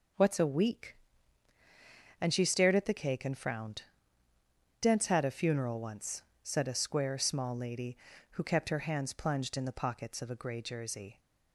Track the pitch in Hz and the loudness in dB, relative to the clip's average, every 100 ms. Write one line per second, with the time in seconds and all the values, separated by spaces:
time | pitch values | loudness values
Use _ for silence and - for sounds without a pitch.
0 | _ - 196 - 156 139 226 - - - | _ 4 4 4 2 4 2 0 -14 -20
1 | _ _ _ _ _ _ _ - - - | _ _ _ _ _ _ _ -20 -20 -20
2 | - _ 170 - 180 - 185 196 196 208 | -20 _ 0 4 2 6 6 6 2 -2
3 | 151 131 135 135 - 113 110 104 - _ | -2 -2 -4 -4 -4 -4 -8 -10 -16 _
4 | _ _ _ _ _ _ _ _ 226 220 | _ _ _ _ _ _ _ _ 4 4
5 | - 170 139 - 165 147 123 113 113 104 | 4 2 2 2 2 2 0 -4 -6 -8
6 | - - _ _ - 151 131 120 - 151 | -10 -10 _ _ -4 -2 0 -2 -2 0
7 | 135 135 - 143 127 123 120 120 123 123 | 0 0 -2 0 -4 -4 -6 -6 -8 -10
8 | - - _ - - 160 - 151 156 151 | -20 -20 _ -8 0 0 2 -4 -2 -2
9 | 135 - 160 139 127 135 131 - 127 117 | -4 -4 -2 0 -2 -4 -6 -4 -6 -4
10 | 117 - 120 120 127 117 110 120 113 107 | -10 -8 -8 -8 -6 -8 -8 -8 -8 -10
11 | 101 - _ _ _ | -12 -18 _ _ _